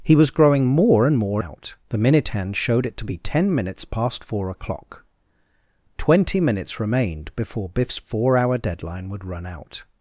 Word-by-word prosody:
He 155 Hz, -, +6 dB
was 155 Hz, -2 st, +6 dB
growing 145 Hz, -3 st, +5 dB
more 135 Hz, -, +5 dB
and 145 Hz, 0 st, +3 dB
more 105 Hz, -1 st, -1 dB
out. 85 Hz, -10 st, -9 dB
The -, -, -3 dB
minute 135 Hz, +8 st, +4 dB
hand 100 Hz, -2 st, -5 dB
showed 120 Hz, +3 st, +1 dB
it 115 Hz, -, -7 dB
to 115 Hz, -, -8 dB
be 95 Hz, -, -6 dB
ten 170 Hz, -, 0 dB
minutes 95 Hz, -, -2 dB
past 115 Hz, +2 st, -3 dB
four 100 Hz, -4 st, -5 dB
o'clock. 95 Hz, -, -11 dB, 0.9 s
Twenty 180 Hz, +4 st, +3 dB
minutes 115 Hz, -, -1 dB
remained 105 Hz, -, -3 dB
before 110 Hz, -4 st, -6 dB
Biff's 125 Hz, +7 st, -1 dB
four 125 Hz, +3 st, 0 dB
hour 125 Hz, 0 st, +2 dB
deadline 90 Hz, -2 st, -7 dB
would 100 Hz, -1 st, -10 dB
run 90 Hz, -1 st, -9 dB
out. 85 Hz, -6 st, -13 dB
115 Hz, 180 wpm, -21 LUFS, 95-135 Hz, 0.9 s, He